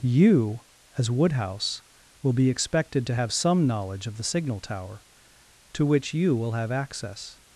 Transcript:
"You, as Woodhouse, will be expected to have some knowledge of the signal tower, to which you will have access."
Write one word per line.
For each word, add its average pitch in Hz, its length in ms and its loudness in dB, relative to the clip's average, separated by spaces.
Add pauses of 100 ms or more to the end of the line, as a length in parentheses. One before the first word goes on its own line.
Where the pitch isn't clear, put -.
"You, 127 580 4 (360)
as 120 140 0
Woodhouse, 120 720 -2 (400)
will 135 80 2
be 131 180 4
expected 139 580 -2
to 120 100 -2
have 120 180 -2
some 175 320 2
knowledge 98 400 -2
of 110 120 -8
the 113 60 -8
signal 139 360 -4
tower, 98 440 -10 (720)
to 147 140 0
which 143 260 2
you 165 220 2
will 117 160 -2
have 113 200 -2
access." - 680 -8 (160)